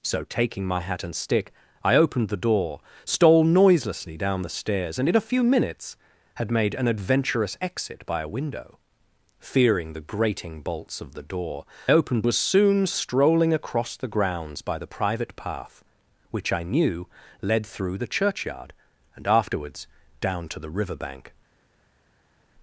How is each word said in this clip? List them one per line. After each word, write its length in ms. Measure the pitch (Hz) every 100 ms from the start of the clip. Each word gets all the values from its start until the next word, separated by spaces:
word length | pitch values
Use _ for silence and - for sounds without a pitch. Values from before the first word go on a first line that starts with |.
So 200 | - 90 78
taking 360 | - 120 -
my 160 | 95 90
hat 220 | 87 90
and 120 | 87
stick 360 | 80 - 117 - _ _ _
I 120 | 95
opened 340 | 127 165 127 104
the 80 | 101
door, 420 | 117 107 85 71 _ -
stole 380 | - - 170 165
noiselessly 720 | 160 175 196 170 113 - -
down 280 | 80 98 95
the 80 | 90
stairs, 480 | - - 98 87 101
and 100 | 139
in 80 | 208
a 100 | 220
few 160 | 254
minutes 540 | 240 262 98 - - - _ _ _
had 180 | - 110
made 220 | 113 107
an 140 | 123 120
adventurous 680 | 110 95 131 135 120 101 -
exit 420 | 180 - - - -
by 160 | 82
a 60 | 78
window 500 | 107 151 65 - _ _ _ _ _ _ _
fearing 560 | - 135 120 98 80
the 80 | 80
grating 580 | 78 101 113 98 87 80
bolts 400 | 80 80 - -
of 140 | 71
the 80 | 73
door 420 | 73 92 85 73 - - -
opened 340 | 160 156 120
was 120 | 117 113
soon 480 | - 190 208 196
strolling 680 | 190 - - 127 143 165 165
across 420 | 156 - 120 117
the 120 | - 117
grounds 540 | 107 95 87 78 73
by 160 | - 80
the 100 | 78
private 460 | - 104 110 - -
path, 440 | 95 73 - - _ _ _ _ _
which 220 | 110 -
I 120 | 90
knew 440 | 85 131 147 85 87 - - -
led 240 | 98 113
through 320 | 107 - 92 95
the 80 | 117
churchyard 680 | - 101 - - 65 64 - _ _ _
and 100 | -
afterwards 640 | 71 110 - 82 73 - - - _ _
down 300 | 98 90 85
to 100 | -
the 100 | 78
river 280 | 87 92 80
bank. 380 | 71 67 - _ _ _ _ _ _ _ _ _ _ _ _ -